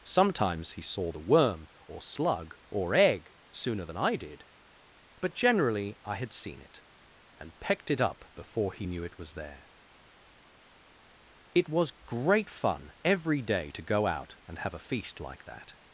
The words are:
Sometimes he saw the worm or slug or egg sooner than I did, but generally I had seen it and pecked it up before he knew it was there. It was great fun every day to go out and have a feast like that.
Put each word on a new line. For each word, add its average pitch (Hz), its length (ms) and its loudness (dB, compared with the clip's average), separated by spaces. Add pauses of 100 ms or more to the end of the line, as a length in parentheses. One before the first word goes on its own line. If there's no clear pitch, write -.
Sometimes 98 680 2
he - 100 -10
saw 85 300 -2
the 78 100 -8
worm 98 480 4 (200)
or 78 140 -10
slug 92 540 -2 (140)
or 95 240 0
egg 139 400 4 (180)
sooner 104 320 -4
than 80 120 -8
I 185 200 0
did, 76 300 -12 (760)
but 185 140 -2
generally 117 720 2
I 104 120 -4
had 113 160 -6
seen 67 300 -6
it - 200 -20 (580)
and 80 200 -14
pecked - 300 -2
it 131 120 4
up - 340 0
before 95 380 -2
he 98 120 -6
knew 87 200 -4
it - 140 -10
was 85 160 -10
there. 73 360 -12 (1800)
It 180 140 4
was 160 260 0 (120)
great 170 440 2
fun 73 420 -2 (120)
every 160 380 2
day 95 300 0
to - 100 -8
go 104 240 2
out 78 300 -2 (100)
and 82 140 -10
have - 140 -4
a 80 60 -10
feast - 440 -6
like 67 240 -10
that. - 300 -14 (180)